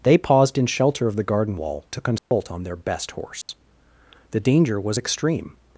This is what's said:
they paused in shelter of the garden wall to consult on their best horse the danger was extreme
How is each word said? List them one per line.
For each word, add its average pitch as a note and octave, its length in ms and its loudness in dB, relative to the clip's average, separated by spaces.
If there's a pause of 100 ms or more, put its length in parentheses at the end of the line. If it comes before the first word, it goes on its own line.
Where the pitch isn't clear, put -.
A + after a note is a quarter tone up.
they C#3 140 6
paused C3+ 400 4
in C3 80 2
shelter - 420 0
of G#2 80 -2
the G#2 80 -2
garden G#2 340 0
wall D2 340 -6
to - 100 -10
consult - 500 -2
on F2+ 120 -8
their F2+ 120 -8
best E2+ 360 -6
horse - 440 -14 (760)
the A2 80 -2
danger B2+ 400 2
was G#2 180 -2
extreme - 640 -4 (200)